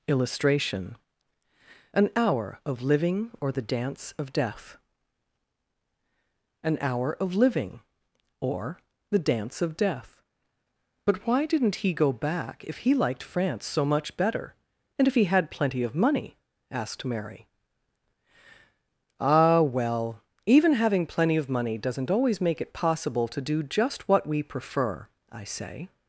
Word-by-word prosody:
Illustration: 135 -7 +1 1.0
AN 200 +1 +5
HOUR 200 - 0
OF 135 -4 -5
LIVING 175 - +1
OR 140 -1 -1
THE 135 0 -4
DANCE 125 +3 -5
OF 145 -4 -6
DEATH 130 -7 -4 1.9
AN 160 -1 +1
HOUR 125 -2 -1
OF 185 -1 -3
LIVING; 250 +4 +2 0.6
OR, - - -4 0.3
THE 205 - +3
DANCE 120 - -2
OF 165 -2 -1
DEATH 200 +3 -3 0.8
"But 200 +2 +1
why 255 +5 +3
didn't 280 - +2
he 195 -4 0
go 150 -4 +3
back 150 +8 -5
if 155 - -9
he 260 +4 +4
liked 130 - 0
France 180 - -3
so 155 - 0
much 150 +1 0
better; 200 +5 -2 0.4
and 270 - +5
if 270 0 +2
he 230 -4 +6
had 185 -3 +2
plenty 130 -4 -1
of 120 +3 -4
money?" 255 - +1 0.3
asked - - -6
Mary. 110 -4 -7 1.7
"Ah, 160 +4 +7
well, 115 -5 -1 0.2
even 300 - +8
having 220 -8 +2
plenty 165 +1 +2
of 155 -4 -1
money 120 -3 -1
doesn't 130 +5 -3
always 225 -1 +2
make 170 -3 0
it - - -7
possible 160 -8 0
to 120 +5 -6
do 150 +4 -1
just 215 - -1
what 195 -1 +5
we 150 0 -1
prefer," 150 - -4 0.2
I - - -13
say. - - -9
155 Hz, 140 wpm, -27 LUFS, 130-195 Hz, 1.9 s, even